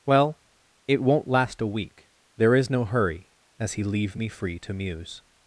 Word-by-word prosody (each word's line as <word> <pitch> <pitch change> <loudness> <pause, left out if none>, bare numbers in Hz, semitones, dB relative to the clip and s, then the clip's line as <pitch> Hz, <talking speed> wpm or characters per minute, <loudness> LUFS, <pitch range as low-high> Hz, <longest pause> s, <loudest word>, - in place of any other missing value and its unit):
"Well, 140 +2 +5 0.5
it 140 0 +3
won't 140 +2 +3
last 130 -5 +1
a 110 - 0
week; 105 -3 -8 0.3
there 115 +2 +6
is 130 0 +3
no 125 -2 +1
hurry," 95 -7 -1 0.3
as 110 -5 -3
he 105 - -4
leave 105 -1 -2
me 115 -1 -4
free 95 -5 -7
to 105 - -9
muse. 95 -4 -8
110 Hz, 185 wpm, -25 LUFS, 95-130 Hz, 0.5 s, there